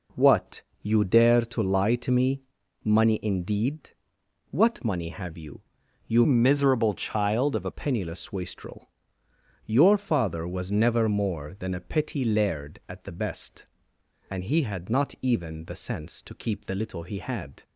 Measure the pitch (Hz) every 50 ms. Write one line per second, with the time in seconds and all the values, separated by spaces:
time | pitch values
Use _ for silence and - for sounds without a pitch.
0 | _ _ - 123 131 139 117 90 - _ - - _ _ _ _ - 107 107 107
1 | 104 92 113 113 117 117 120 120 117 117 - 117 101 95 95 95 98 107 123 123
2 | - - 123 123 127 131 139 139 _ _ _ _ _ _ _ _ _ 107 107 110
3 | 113 113 110 107 - 107 98 92 87 95 104 101 110 135 151 156 - - _ _
4 | _ _ _ _ _ _ _ _ _ _ - 143 214 233 226 - - 113 95 87
5 | 82 82 80 - 95 87 82 82 78 73 69 - _ _ _ _ _ _ _ _
6 | _ - 113 117 120 160 127 117 117 131 147 139 143 135 131 117 113 107 98 -
7 | - - - 107 104 101 107 117 135 147 131 104 87 92 - - - 147 131 113
8 | 92 82 87 - - - - 95 92 90 - - - - - - _ _ _ _
9 | _ _ _ _ _ _ _ _ _ _ _ _ _ - 107 120 160 196 208 196
10 | - - 165 135 117 92 85 82 82 87 90 92 92 90 104 104 110 120 113 117
11 | 113 110 104 101 101 98 87 78 73 76 95 - 92 95 92 87 - _ - 156
12 | 151 - - 139 127 113 107 107 104 98 80 73 71 76 - - _ - 95 -
13 | _ 98 85 87 107 98 80 - - - _ - - _ _ _ _ _ _ _
14 | _ _ _ _ _ _ 98 92 95 98 143 165 139 107 104 90 87 101 113 135
15 | 139 - - _ - 127 120 92 85 80 80 80 82 - - - - - 117 85
16 | 76 76 - - - - - _ - 123 104 - _ - 98 98 110 - - 87
17 | 82 82 104 98 - - 127 104 78 71 67 - _ _ _